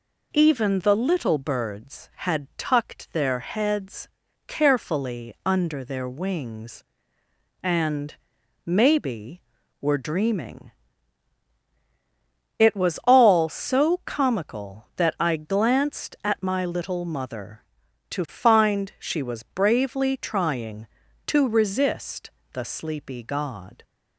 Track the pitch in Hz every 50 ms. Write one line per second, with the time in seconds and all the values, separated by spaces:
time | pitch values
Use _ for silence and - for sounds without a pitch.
0 | _ _ _ _ _ _ - 294 302 311 294 - 220 196 196 190 - 208 202 214
1 | 240 277 359 349 - 220 160 139 135 - 135 123 117 107 101 104 113 139 - -
2 | - _ _ - - 185 165 151 139 _ _ - - - 262 240 - - - -
3 | - _ - 165 143 135 127 123 - - - 214 214 208 208 208 190 190 - -
4 | - _ _ _ _ _ _ _ _ - - - 302 285 262 233 - - 165 147
5 | 135 127 120 120 117 117 - _ _ 185 190 185 180 160 147 139 127 120 139 131
6 | 127 127 127 139 180 196 190 160 135 117 110 110 110 113 - - _ _ _ _
7 | _ _ _ _ _ _ _ _ _ _ _ _ - 185 175 170 165 156 151 147
8 | 143 147 - _ _ _ _ _ _ _ _ _ _ 170 175 196 233 285 320 294
9 | - 139 120 107 104 117 170 - _ _ _ _ _ _ _ _ - 143 147 139
10 | 123 151 156 185 214 233 226 175 123 98 80 - - - _ _ _ _ _ _
11 | _ _ _ _ _ _ _ _ _ _ _ _ _ _ _ _ _ _ _ _
12 | _ _ _ _ _ _ _ _ _ _ _ _ 220 220 - 202 185 175 - -
13 | - - 254 262 240 214 185 170 160 160 - - - - 262 262 294 320 359 -
14 | _ - - - 277 254 240 196 - - - 110 101 98 98 107 - _ _ -
15 | 175 165 - - 165 170 165 156 151 _ 196 202 214 233 254 269 285 294 - -
16 | - - - _ - 208 - _ - 190 185 185 185 175 170 175 165 - 180 180
17 | 175 175 160 139 131 123 120 107 98 107 104 - _ _ _ _ _ _ _ _
18 | _ _ - - 170 - - - - 240 220 220 214 214 208 202 196 190 _ _
19 | - - - 165 135 120 120 113 - _ _ - 196 208 233 247 269 262 - 269
20 | 269 262 269 - - - - 202 180 160 139 123 113 110 107 107 113 _ _ _
21 | _ _ _ _ _ - - 294 277 240 214 226 214 196 196 240 285 233 - 110
22 | - - - - - - _ _ _ _ - 131 120 - - - - 156 156 147
23 | _ - 131 120 110 113 143 147 151 139 117 98 90 92 - - - _ _ _
24 | _ _ _